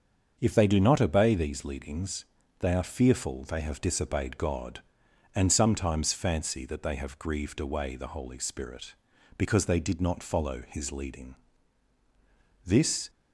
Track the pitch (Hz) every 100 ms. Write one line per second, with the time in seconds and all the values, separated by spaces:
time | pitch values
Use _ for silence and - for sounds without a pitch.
0 | _ _ _ _ 117 - 104 101 101 143
1 | 110 101 113 101 76 71 71 67 67 76
2 | 98 - - _ _ _ 92 90 87 -
3 | 127 113 - 65 65 80 76 71 92 -
4 | 73 73 67 - 78 67 62 - _ _
5 | _ _ _ 104 92 - 113 101 92 78
6 | 76 - 95 82 - 69 64 76 80 71
7 | 69 - 82 76 73 - 71 76 67 64
8 | 64 - 64 64 - - 62 62 - _
9 | _ _ _ - 101 101 - 87 80 82
10 | 87 87 - 87 73 62 60 - 69 71
11 | 69 64 64 64 _ _ _ _ _ _
12 | _ _ _ _ _ _ 90 107 165 -
13 | - _ _